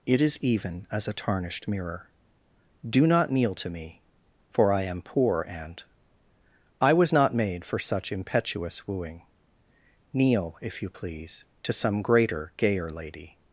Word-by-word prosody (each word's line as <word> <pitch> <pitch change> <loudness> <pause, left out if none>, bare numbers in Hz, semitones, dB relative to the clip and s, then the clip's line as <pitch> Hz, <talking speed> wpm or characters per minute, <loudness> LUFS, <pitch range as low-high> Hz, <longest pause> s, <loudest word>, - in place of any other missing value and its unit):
It 125 0 +3
is 150 0 +5
even 100 -7 -3
as 105 0 +3
a 105 - -4
tarnished 95 -5 -4
mirror. 90 -4 -7 0.8
Do 130 +6 +4
not 170 -2 +3
kneel 125 -6 +1
to 90 - -4
me, 85 -1 -13 0.5
for 100 - +3
I 95 -1 0
am 90 -1 -7
poor - - 0
and. 85 -1 -13 1.0
I 135 +2 +5
was 170 -1 +4
not 140 -5 +4
made 95 -7 -2
for - - -5
such - - +2
impetuous 95 -3 -2
wooing. 85 -4 -9 0.9
Kneel, 120 -12 +1
if - - -7
you - - -7
please, 80 -2 -9 0.2
to - - -2
some 105 -2 +6
greater, 115 -9 +1
gayer 100 -7 0
lady. 80 -1 -14
100 Hz, 150 wpm, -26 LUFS, 85-120 Hz, 1.0 s, some